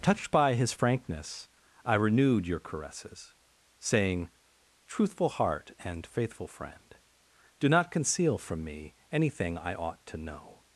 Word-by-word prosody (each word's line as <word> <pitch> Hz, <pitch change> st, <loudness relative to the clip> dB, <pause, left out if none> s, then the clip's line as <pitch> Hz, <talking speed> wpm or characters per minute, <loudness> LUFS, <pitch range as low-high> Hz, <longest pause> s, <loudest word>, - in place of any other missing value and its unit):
Touched 195 Hz, +3 st, +2 dB
by 140 Hz, -4 st, +5 dB
his 120 Hz, -2 st, +1 dB
frankness 120 Hz, -, -2 dB, 0.3 s
I 115 Hz, -, +3 dB
renewed 110 Hz, 0 st, +4 dB
your 85 Hz, -2 st, -3 dB
caresses, -, -, -12 dB, 0.5 s
saying, 90 Hz, -4 st, +1 dB, 0.6 s
"Truthful -, -, 0 dB
heart -, -, -2 dB
and 85 Hz, -1 st, -9 dB
faithful 115 Hz, -1 st, -5 dB
friend, -, -, -15 dB, 0.6 s
do 140 Hz, -, +4 dB
not 170 Hz, +4 st, +5 dB
conceal 165 Hz, 0 st, +2 dB
from 80 Hz, -1 st, -7 dB
me 75 Hz, -1 st, -12 dB, 0.2 s
anything 150 Hz, -, 0 dB
I 90 Hz, 0 st, -5 dB
ought 85 Hz, -2 st, -8 dB
to -, -, -11 dB
know. 80 Hz, -2 st, -14 dB
110 Hz, 135 wpm, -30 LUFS, 85-140 Hz, 0.6 s, by